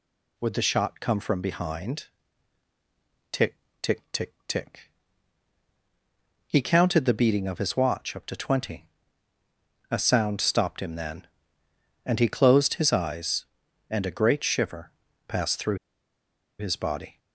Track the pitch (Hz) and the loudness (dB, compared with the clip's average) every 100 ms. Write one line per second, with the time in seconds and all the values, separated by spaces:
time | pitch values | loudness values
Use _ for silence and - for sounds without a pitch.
0 | _ _ _ _ 117 107 - - 101 - | _ _ _ _ -2 0 0 0 0 -2
1 | - 104 - 92 92 - 85 80 95 151 | -2 -2 0 -2 -2 -4 -6 -6 -6 -8
2 | - _ _ _ _ _ _ _ _ _ | -12 _ _ _ _ _ _ _ _ _
3 | _ _ _ - 110 _ _ _ - 104 | _ _ _ 0 0 _ _ _ -4 -4
4 | _ - - _ - - - - - _ | _ -8 -8 _ -6 -6 -6 -20 -20 _
5 | _ _ _ _ _ _ _ _ _ _ | _ _ _ _ _ _ _ _ _ _
6 | _ _ _ _ _ 143 - 170 180 160 | _ _ _ _ _ 0 4 4 6 4
7 | 127 110 117 104 95 92 98 - 131 104 | 2 2 2 2 -2 -4 -4 0 0 0
8 | - 95 - - - 135 - 78 - _ | -6 -12 -12 -10 -2 -2 -2 -12 -16 _
9 | _ _ _ _ _ _ _ _ _ 110 | _ _ _ _ _ _ _ _ _ -2
10 | - 120 107 104 - - 92 - 87 82 | 2 2 2 -2 0 0 0 -4 -8 -6
11 | 78 82 - _ _ _ _ _ _ _ | -8 -8 -16 _ _ _ _ _ _ _
12 | - 113 117 - 131 135 143 - 160 101 | -4 2 2 6 6 6 4 -2 0 0
13 | 82 80 90 - - _ _ _ _ 110 | 0 -6 -6 -6 -8 _ _ _ _ -4
14 | 92 - 107 147 - - 110 85 - _ | -4 2 2 2 -2 -2 -2 -6 -14 _
15 | _ _ - 92 82 - - 101 _ _ | _ _ -6 -4 -4 -4 -2 -4 _ _
16 | _ _ _ _ _ - 101 - 82 76 | _ _ _ _ _ -10 -6 -4 -4 -6
17 | - _ _ | -10 _ _